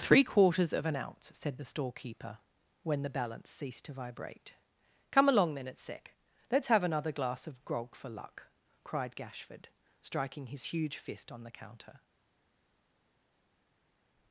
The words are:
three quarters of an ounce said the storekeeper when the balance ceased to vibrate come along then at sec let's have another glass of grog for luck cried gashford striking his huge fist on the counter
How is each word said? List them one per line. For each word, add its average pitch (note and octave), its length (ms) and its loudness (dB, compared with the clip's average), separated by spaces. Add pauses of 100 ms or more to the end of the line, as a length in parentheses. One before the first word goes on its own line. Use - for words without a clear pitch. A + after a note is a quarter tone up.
three - 220 10
quarters F#3 500 4
of E3 120 0
an D#3 100 0
ounce - 380 -8
said C3 260 -6
the C#3 80 -8
storekeeper A#2+ 720 -6 (460)
when D3 180 0
the C#3 80 -4
balance A#2+ 400 -4
ceased - 360 -6
to C#3 80 -6
vibrate B2 600 -10 (580)
come C#4 160 8
along F#3+ 260 6
then C3 140 -6
at C3 100 -10
sec - 380 -12 (340)
let's C4+ 180 0
have G#3+ 140 6
another D#3+ 300 0
glass B2+ 340 -2
of C3+ 180 -12
grog A#2+ 300 -4
for - 160 -12
luck - 380 -12 (340)
cried C3 320 -4
gashford - 520 -12 (360)
striking C#3 460 -4
his A#2+ 160 -8
huge D#3+ 340 -2
fist - 340 -10
on A#2+ 120 -12
the A#2 80 -12
counter - 480 -16 (2250)